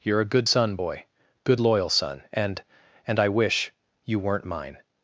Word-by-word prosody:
"You're 105 0 +2
a - - 0
good 115 +2 +2
son, 115 -5 +4
boy, 90 -1 -6 0.4
good 125 -2 +4
loyal 115 -2 +3
son; 70 -1 +1
and 100 -3 -2 0.5
and 110 -1 0
I 105 -1 +4
wish 110 +3 +2 0.3
you 110 -2 -1
weren't 100 0 -2
mine! 85 -2 -9
105 Hz, 180 wpm, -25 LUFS, 100-115 Hz, 0.5 s, son